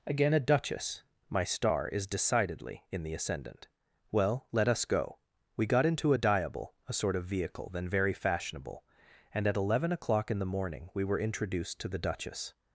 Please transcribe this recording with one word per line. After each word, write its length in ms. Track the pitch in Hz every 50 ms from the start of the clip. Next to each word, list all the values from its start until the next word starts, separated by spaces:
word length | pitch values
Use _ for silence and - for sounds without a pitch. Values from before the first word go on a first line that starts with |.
| _
Again 260 | - 147 139 143 147 156
a 60 | 156
duchess! 640 | 127 131 147 139 - - - - - - - - _ _ _ _ _ _
My 140 | - 95 90
star 440 | - - - - 110 82 71 71
is 200 | - - 104 95
decidedly 800 | 98 101 95 - - 127 120 104 85 82 - - 62 50 - _ _
in 120 | - 90 80
the 100 | 78 80
ascendant. 540 | 78 - - 90 71 67 - - - - _ _ _ _ _ _ _ _ _
Well, 360 | - 107 95 101 117 131 _ _
let 180 | - 113 107
us 180 | 120 117 - -
go! 320 | - 101 85 - - - _ _ _ _ _ _ _ _
We 80 | - 113
got 180 | 107 120 123 143
into 300 | 165 165 151 - 151
a 40 | 139
'diable', 600 | 120 113 107 104 95 85 73 69 64 53 - _ _ _
a 60 | -
sort 240 | 120 - - 98 92
of 80 | 92 87
vehicle 460 | 90 98 92 85 - _ - - -
then 160 | 90 90 90 90
very 240 | 98 98 98 98
fashionable, 720 | 92 - - 98 87 85 - - - 71 67 60 - - _ _ _ _ - - - - _ _
and 140 | - 107 101
at 100 | 104 101
eleven 360 | 104 98 101 110 127 160 170
o'clock 380 | 175 - - - 110 107 107 -
in 80 | 110 98
the 60 | 95
morning 460 | 92 92 98 95 90 76 64 78 90
we 120 | _ 98 98
were 140 | 95 101 73
introduced 600 | 98 113 110 - 107 95 95 87 82 - - _
to 80 | - 92
the 100 | 92 87
duchess. 540 | 87 87 - - - - - - - - _ _ _ _